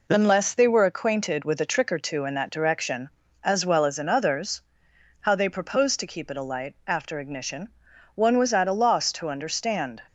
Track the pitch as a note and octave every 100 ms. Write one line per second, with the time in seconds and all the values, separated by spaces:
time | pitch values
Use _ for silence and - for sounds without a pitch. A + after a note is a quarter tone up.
0 | _ G#3 G#3 G3 G3 - A#3+ A3+ F#3+ -
1 | A3+ G#3+ G3+ D3+ D3+ D3+ D3+ - B3+ E3
2 | - D3+ C#3 C#3 - D#3 D#3 D#3+ - B2
3 | C3+ _ _ _ - G3 F#3 D#3+ D3+ D3
4 | D3+ B3 F#3 C#3 G3+ - _ _ _ _
5 | _ _ - G3 G3 - F3 C4 C#4 -
6 | - E3+ C#3+ C#3 C3+ B2+ C3+ _ - E3+
7 | - D3+ C#3 C3+ - C#3 G3+ _ _ -
8 | - - A3+ B3 B3 G#3 F#3 G3+ A#3+ F3
9 | - - E3 C#3 D#3 - A#3 G3+ C3+ A2+
10 | -